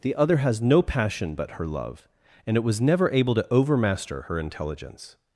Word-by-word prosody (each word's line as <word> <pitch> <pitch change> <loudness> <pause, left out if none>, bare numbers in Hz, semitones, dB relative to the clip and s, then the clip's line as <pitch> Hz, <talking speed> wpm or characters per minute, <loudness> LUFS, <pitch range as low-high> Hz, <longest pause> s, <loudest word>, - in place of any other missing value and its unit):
The 135 +1 -3
other 150 +4 +3
has 125 -6 0
no 140 +8 +6
passion 100 - -3
but - - -7
her 85 - -8
love, 75 -2 -9 0.4
and 110 0 +1
it 115 - +1
was 115 -1 -1
never 175 +7 +3
able 130 -2 +2
to 110 - 0
overmaster 115 - +1
her 85 - -5
intelligence. 75 -2 -10
115 Hz, 190 wpm, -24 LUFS, 85-135 Hz, 0.4 s, no